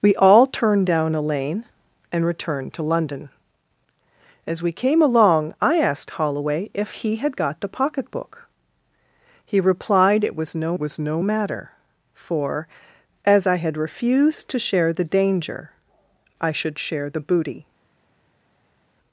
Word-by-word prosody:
We 205 -1 +5
all 205 +7 +8
turned 210 -7 +1
down 160 -2 +1
a 155 - -1
lane, 150 - -3 0.5
and 170 -1 0
returned 160 -5 -4
to 160 - -6
London. 155 -3 -2 1.2
As 165 +1 -5
we 170 - 0
came 265 - +2
along 205 - +5
I 325 +5 +3
asked 220 - -1
Holloway 150 +4 -2
if 205 +1 -4
he 220 0 -3
had 275 +3 -3
got 155 -4 -3
the 200 - -3
pocket 270 +5 -3
book. 470 +1 -11 1.0
He 200 - +1
replied 190 +2 +3
it - - -1
was 160 0 -6
no 165 +2 -2
was 150 -2 -6
no 155 +3 -2
matter, 210 +1 -3 0.4
for, 155 -1 -4 0.6
as 200 -2 +5
I 180 - +4
had 165 -3 -3
refused 245 - 0
to 250 - -2
share 165 -6 +1
the 180 - -1
danger, 195 0 -1 0.7
I 165 -1 0
should 155 -1 -4
share 145 -2 -4
the 155 - -5
booty. 160 0 -2
175 Hz, 145 wpm, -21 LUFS, 155-210 Hz, 1.2 s, all